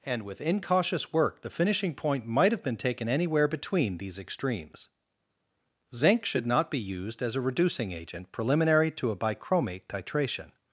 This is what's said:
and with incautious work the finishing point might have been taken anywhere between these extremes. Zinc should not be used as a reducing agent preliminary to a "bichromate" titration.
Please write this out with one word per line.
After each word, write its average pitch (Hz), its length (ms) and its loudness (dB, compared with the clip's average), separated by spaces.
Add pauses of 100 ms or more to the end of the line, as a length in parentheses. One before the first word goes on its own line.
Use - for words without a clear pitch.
and 120 180 -2
with 98 180 -8
incautious 180 720 0
work 156 280 2
the - 80 -8
finishing 175 440 0
point 139 320 -2
might 131 260 4
have 226 120 -4
been 123 140 -2
taken 120 300 -2
anywhere 151 400 2
between 147 500 0
these 90 220 -8
extremes. 95 680 -6 (1040)
Zinc 175 320 4
should - 200 -2
not 123 240 2
be 139 100 -2
used 98 440 -4
as 117 120 -2
a 135 60 0
reducing 127 500 0
agent 85 400 -10
preliminary 156 600 2
to 131 200 -2
a 101 60 -4
"bichromate" 107 720 -2
titration. 98 640 -4 (220)